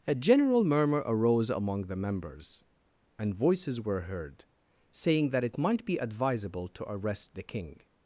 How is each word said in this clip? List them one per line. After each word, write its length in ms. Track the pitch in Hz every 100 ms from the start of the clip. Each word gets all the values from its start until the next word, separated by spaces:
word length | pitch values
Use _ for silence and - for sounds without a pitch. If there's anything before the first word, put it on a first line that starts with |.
| -
A 80 |
general 480 | 135 143 277 277 240
murmur 400 | 185 147 147 147
arose 460 | - 110 117 117 113
among 320 | 101 101 101
the 120 | 92
members, 680 | 95 98 98 80 71 76 - _ _ _ _ _ -
and 160 | 107
voices 440 | 95 143 190 - 120
were 220 | 113 95
heard 440 | 87 92 76 71 - _ _ _ _
saying 380 | - 175 156 147
that 140 | 127
it 160 | 123 -
might 260 | 165 233
be 140 | - 180
advisable 680 | 120 107 135 120 101 90 90
to 160 | - -
arrest 460 | 104 104 104 -
the 80 | -
King. 380 | - 113 80 - _ _